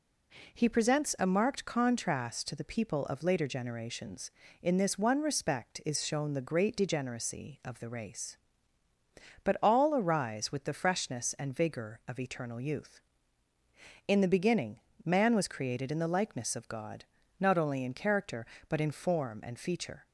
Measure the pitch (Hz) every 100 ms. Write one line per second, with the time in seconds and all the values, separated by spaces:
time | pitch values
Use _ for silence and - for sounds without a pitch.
0 | _ _ _ - - - 233 233 220 285
1 | 294 - 190 190 240 - - 240 247 240
2 | - 139 120 - - 147 170 - 220 151
3 | - 165 165 185 139 131 123 117 117 -
4 | 117 90 - _ - - 175 180 196 -
5 | 220 277 302 - - 131 - - - 147
6 | - 151 151 139 127 165 208 - 190 156
7 | 131 117 - - 101 135 127 117 117 120
8 | 101 - - - _ _ _ _ _ _
9 | _ - - - - 190 196 240 302 294
10 | 175 160 120 107 - 139 - 143 185 180
11 | - 123 - - 139 127 165 131 110 110
12 | - 127 127 - 123 117 135 131 - -
13 | _ _ _ _ _ _ _ _ - -
14 | - 202 185 185 196 226 113 104 _ _
15 | - 185 226 226 - - 131 123 131 151
16 | 165 180 214 127 110 120 - 113 107 107
17 | - _ _ _ 190 180 151 135 127 131
18 | 202 202 - 117 113 - - 156 151 -
19 | - 170 131 107 - 120 - 175 - -
20 | -